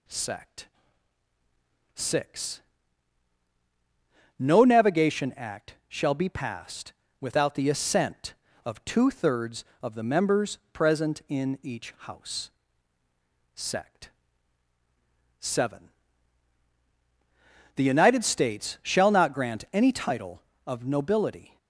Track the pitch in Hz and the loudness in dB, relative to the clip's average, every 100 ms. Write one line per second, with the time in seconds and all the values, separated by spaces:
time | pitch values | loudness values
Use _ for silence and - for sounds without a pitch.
0 | _ - - 95 - - - _ _ _ | _ -10 -8 -8 -12 -20 -20 _ _ _
1 | _ _ _ _ _ _ _ _ _ - | _ _ _ _ _ _ _ _ _ -10
2 | - 160 - - - - _ _ _ _ | -2 -2 -4 -12 -12 -12 _ _ _ _
3 | _ _ _ _ _ _ _ _ _ _ | _ _ _ _ _ _ _ _ _ _
4 | _ _ _ _ 131 180 254 233 214 165 | _ _ _ _ 4 6 8 8 6 4
5 | 156 - - - 113 101 - - _ - | 2 0 -6 -6 -14 -14 -18 -20 _ -4
6 | 151 143 185 - 123 92 - - - _ | -2 0 -2 -4 -8 -8 -12 -16 -18 _
7 | _ _ 131 147 147 - 139 143 - 196 | _ _ -2 0 0 0 -2 -2 0 0
8 | 127 - - - _ _ 117 110 - 226 | 0 -6 -18 -18 _ _ -10 -10 -2 2
9 | 262 - 160 120 113 113 - _ 123 113 | 2 2 0 0 -6 -10 -18 _ -10 -8
10 | 113 151 196 202 208 - _ - 160 156 | -2 0 2 0 -2 -8 _ 0 0 2
11 | 156 151 _ 139 135 135 143 117 - - | -2 -6 _ -4 -4 -6 -8 -12 -14 -16
12 | - - - - - _ _ _ _ _ | -18 -16 -12 -12 -12 _ _ _ _ _
13 | _ _ _ _ _ - - 90 - _ | _ _ _ _ _ -12 -8 -8 -10 _
14 | - _ _ _ _ _ _ _ _ _ | -20 _ _ _ _ _ _ _ _ _
15 | _ _ _ _ - - 117 98 87 _ | _ _ _ _ -4 -2 -2 -6 -20 _
16 | _ _ _ _ _ _ _ _ _ _ | _ _ _ _ _ _ _ _ _ _
17 | _ _ _ _ _ _ _ - 135 135 | _ _ _ _ _ _ _ -2 2 6
18 | 202 254 202 - 131 104 - - - 185 | 6 6 -2 0 -2 -2 -10 -10 -2 4
19 | 196 196 160 139 123 110 - 196 262 - | 6 6 2 0 -6 -6 -4 2 2 2
20 | - 117 95 90 _ _ - 123 123 143 | -4 -6 -8 -14 _ _ -10 -8 -2 -2
21 | 143 214 160 87 - _ | 0 0 0 -6 -20 _